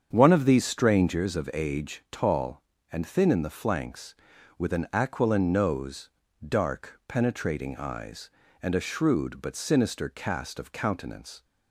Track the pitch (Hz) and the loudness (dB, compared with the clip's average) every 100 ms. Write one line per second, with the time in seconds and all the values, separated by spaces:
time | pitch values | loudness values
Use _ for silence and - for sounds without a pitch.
0 | _ 104 143 180 135 127 - - 117 101 | _ 6 8 8 6 4 4 2 4 6
1 | 87 85 95 85 69 76 78 71 76 - | 4 2 -2 -4 -6 -4 -2 -4 -6 -14
2 | _ - 110 78 64 69 _ _ _ 85 | _ -2 0 0 -2 -10 _ _ _ -8
3 | 82 - 190 101 76 - 113 82 62 - | -4 2 4 2 0 -4 -4 -4 -6 -14
4 | - _ _ - - _ 85 85 80 104 | -20 _ _ -20 -20 _ -4 -2 -2 -2
5 | 131 - 117 107 90 95 95 69 67 69 | -2 -2 0 2 2 2 2 -2 -6 -14
6 | - _ _ _ 76 110 80 64 - - | -20 _ _ _ -4 -2 0 -4 -14 -20
7 | - 123 123 117 90 76 67 64 69 58 | -6 -2 -2 -2 -4 -4 -6 -8 -8 -10
8 | 53 57 - _ _ _ 90 87 - - | -12 -16 -20 _ _ _ -2 -2 -2 -2
9 | 156 98 65 67 69 - - 143 107 - | 2 2 -2 -6 -10 -10 0 2 2 -2
10 | 73 - - 80 - - - - 113 92 | -8 -6 -6 -4 -6 -12 -14 -4 -4 -4
11 | 64 52 - - _ _ _ | -8 -14 -18 -20 _ _ _